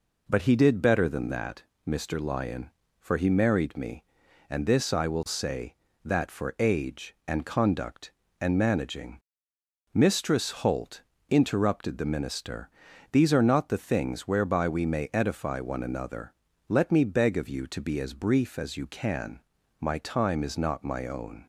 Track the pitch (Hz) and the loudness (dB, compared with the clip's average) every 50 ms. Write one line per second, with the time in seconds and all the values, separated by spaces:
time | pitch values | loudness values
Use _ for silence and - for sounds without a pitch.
0 | _ _ _ _ _ - 101 101 - 131 120 113 139 143 123 92 - 120 113 104 | _ _ _ _ _ 0 0 2 4 4 4 6 6 4 4 4 4 4 4 4
1 | 90 78 71 69 62 60 65 60 55 58 - - _ _ _ _ _ 80 78 73 | 2 0 0 -2 -4 -4 -4 -6 -6 -8 -12 -14 _ _ _ _ _ -4 -4 -4
2 | - - 82 78 76 73 67 65 65 60 60 64 64 - _ _ _ _ _ _ | -4 -6 -6 -4 -4 -4 -4 -4 -4 -6 -6 -10 -10 -12 _ _ _ _ _ _
3 | _ - 87 78 87 95 95 95 110 117 110 95 78 69 - 69 64 57 60 - | _ -2 0 2 2 2 4 4 4 4 4 2 0 -2 -4 -8 -8 -8 -10 -12
4 | _ _ _ _ _ _ _ _ _ _ 71 73 73 90 120 135 - - - 82 | _ _ _ _ _ _ _ _ _ _ -4 -2 2 2 2 2 2 0 0 0
5 | 80 80 80 82 78 - - - - 71 67 64 60 60 _ _ _ _ _ _ | 0 0 -2 -2 -4 -4 -6 -6 -4 -4 -6 -6 -8 -12 _ _ _ _ _ _
6 | _ - 95 87 76 - - - - 67 - - 117 113 98 78 67 65 - - | _ -2 0 0 0 -4 -8 -8 -8 -8 -2 0 2 2 2 2 0 -6 -8 -12
7 | - - _ _ _ - 82 80 76 - - 117 117 107 87 - 64 58 - - | -18 -18 _ _ _ -4 -4 -4 -4 -2 0 2 2 2 2 0 -4 -8 -10 -16
8 | - - _ _ _ _ _ _ 90 90 90 92 107 117 110 80 69 69 - 69 | -20 -20 _ _ _ _ _ _ 0 0 2 2 2 2 2 0 -2 -6 -8 -12
9 | 62 62 60 - _ _ _ _ _ _ _ _ _ _ _ _ _ _ _ 107 | -12 -14 -16 -18 _ _ _ _ _ _ _ _ _ _ _ _ _ _ _ 4
10 | 143 190 - - - - 160 123 - - - - - 110 80 62 58 _ - - | 4 4 4 2 0 0 0 0 0 -4 -8 -2 0 0 0 0 -4 _ -16 -20
11 | _ _ _ _ _ _ 135 147 135 - - 101 101 104 98 _ - - 65 71 | _ _ _ _ _ _ 4 4 4 4 2 2 2 0 0 _ -6 -8 -6 -4
12 | 80 76 76 73 69 64 - - - - 62 57 - _ _ _ - - - - | -2 -2 -2 -2 -4 -6 -8 -10 -8 -8 -10 -10 -10 _ _ _ -20 -20 -20 -20
13 | - _ - 135 160 151 151 131 117 117 131 147 - - 110 95 - - 123 98 | -14 _ 4 4 6 6 6 6 6 6 6 4 2 0 -4 -4 -2 -2 0 0
14 | 67 64 64 60 - - 98 104 104 87 92 90 85 87 78 85 85 80 78 76 | 0 -2 -6 -6 -4 0 0 0 2 2 2 2 2 0 0 0 0 0 0 -2
15 | 73 - - 107 113 104 - - - 78 67 65 64 62 67 64 62 62 64 64 | -2 -2 -2 0 0 0 -2 -4 -6 -4 -4 -4 -6 -6 -6 -4 -4 -4 -4 -6
16 | 65 62 62 57 57 - _ _ _ _ _ _ _ _ 101 135 165 _ 170 156 | -6 -8 -8 -10 -12 -12 _ _ _ _ _ _ _ _ 0 0 2 _ 4 4
17 | 139 104 90 123 117 117 87 87 67 - 69 65 65 - - - 71 80 76 71 | 4 4 2 2 2 2 2 0 -4 -4 -6 -8 -8 -8 -8 -8 -4 -4 -4 -2
18 | 67 65 69 69 82 104 127 135 123 - - - 78 71 - 76 69 64 - - | -4 -6 -8 -4 0 2 2 2 2 -2 -6 -8 -8 -8 -8 -10 -10 -10 -10 -6
19 | - 113 87 65 55 53 60 - _ _ _ _ _ _ _ _ 76 76 78 78 | -4 -2 -2 -2 -4 -8 -12 -16 _ _ _ _ _ _ _ _ -4 -4 -4 -4
20 | - - - 123 113 98 87 78 73 69 - - 82 80 73 67 - 71 65 64 | -6 -4 -2 0 0 0 0 -2 -2 -4 -4 -2 -2 -2 -2 -4 -6 -8 -6 -6
21 | 64 62 67 64 58 57 57 55 - | -6 -6 -8 -8 -10 -12 -14 -18 -18